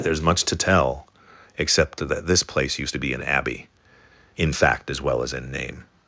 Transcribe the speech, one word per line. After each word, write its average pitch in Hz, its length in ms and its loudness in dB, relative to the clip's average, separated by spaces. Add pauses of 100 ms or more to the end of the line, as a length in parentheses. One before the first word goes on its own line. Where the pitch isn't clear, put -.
"There's 80 180 0
much 82 240 4
to - 100 -2
tell, 69 520 2 (500)
except - 500 0
that 73 200 -4
this 87 160 4
place - 360 -2
used 69 160 -6
to 73 60 -6
be 67 140 -2
an 64 100 -6
abbey, 67 460 -2 (680)
in 80 160 2
fact - 380 2
as 67 120 -6
well 62 200 2
as 62 100 -4
in 64 180 -8
name. 64 340 -8 (240)